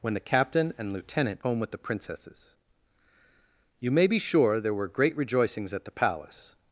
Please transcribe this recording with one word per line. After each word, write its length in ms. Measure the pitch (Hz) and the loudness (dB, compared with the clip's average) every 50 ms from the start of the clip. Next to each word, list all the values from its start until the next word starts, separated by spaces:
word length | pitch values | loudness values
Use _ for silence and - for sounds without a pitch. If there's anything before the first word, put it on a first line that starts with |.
When 140 | - 113 104 | -2 -2 -4
the 40 | 101 | -4
captain 540 | _ - - 127 131 - - 160 160 165 - - | _ 2 2 2 2 2 0 -2 -2 -2 -6 -8
and 120 | 107 101 | -8 -6
lieutenant 520 | 98 95 - - - 156 139 107 101 - | -6 -8 -10 -6 -4 -2 -2 -2 -4 -4
home 200 | - 127 120 113 | -4 -2 -2 -2
with 100 | 110 - | -4 -6
the 80 | - | -8
Princesses 760 | - - - 113 104 - - 80 - - - - - - - _ _ _ _ _ _ _ _ _ _ _ _ _ _ _ _ _ _ _ _ _ _ _ _ _ _ | -12 -6 -6 -6 -6 -6 -10 -12 -12 -12 -20 -20 -20 -20 -20 _ _ _ _ _ _ _ _ _ _ _ _ _ _ _ _ _ _ _ _ _ _ _ _ _ _
you 120 | 123 123 | -2 2
may 160 | 135 160 185 | 4 4 4
be 100 | 190 226 | 4 4
sure 420 | 214 - - - 165 131 107 107 113 | 0 0 2 4 6 6 6 4 2
there 140 | 107 107 104 | 0 0 -2
were 140 | 101 101 | -2 -4
great 280 | 90 - - 135 160 147 | -4 0 2 2 2 2
rejoicings 560 | 147 143 127 123 127 120 110 - - 104 92 | -2 -4 0 2 2 2 2 0 -6 -6 -6
at 120 | 98 92 _ | -8 -8 _
the 80 | - | -10
palace. 640 | _ - 123 104 87 78 73 - - - - - _ _ _ _ | _ 0 0 0 0 -2 -10 -14 -18 -20 -20 -20 _ _ _ _